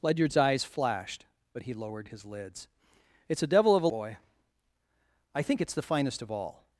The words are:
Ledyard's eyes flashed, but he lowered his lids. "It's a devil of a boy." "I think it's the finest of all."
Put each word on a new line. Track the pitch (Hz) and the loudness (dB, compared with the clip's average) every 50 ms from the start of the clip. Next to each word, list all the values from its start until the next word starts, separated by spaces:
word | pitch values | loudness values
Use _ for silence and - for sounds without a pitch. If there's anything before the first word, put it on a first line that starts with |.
Ledyard's | - 156 160 165 160 147 - | 2 0 2 2 2 2 4
eyes | 151 139 139 135 131 - | 4 4 4 2 0 -2
flashed, | - - - 135 123 107 95 92 - - - - _ _ _ _ _ _ | -6 -4 -2 0 0 0 -2 -6 -8 -14 -16 -18 _ _ _ _ _ _
but | 123 - | -10 -8
he | 123 120 | -8 -8
lowered | 107 113 107 107 107 107 | -8 -8 -8 -8 -10 -12
his | - 117 104 101 | -12 -16 -16 -14
lids. | 104 104 104 98 92 92 - - _ _ _ _ _ _ _ _ _ _ _ _ | -14 -12 -12 -12 -12 -14 -18 -18 _ _ _ _ _ _ _ _ _ _ _ _
"It's | _ 160 - | _ -2 -2
a | 165 | 0
devil | 143 170 202 220 220 202 | 4 6 6 8 8 6
of | 185 | 6
a | 165 | 4
boy." | 170 117 110 107 110 110 - _ _ _ _ _ _ _ _ _ _ _ _ _ _ _ _ _ _ _ _ _ _ _ | 2 0 0 -8 -10 -12 -16 _ _ _ _ _ _ _ _ _ _ _ _ _ _ _ _ _ _ _ _ _ _ _
"I | 143 | -4
think | 147 - 277 - | 0 0 0 -2
it's | 170 - - | -2 -4 -4
the | 156 | -8
finest | - - 160 147 143 135 - - | -2 0 0 0 0 -2 -4 -6
of | 120 107 | -8 -8
all." | 110 104 95 80 - - _ _ _ | -6 -6 -6 -8 -12 -16 _ _ _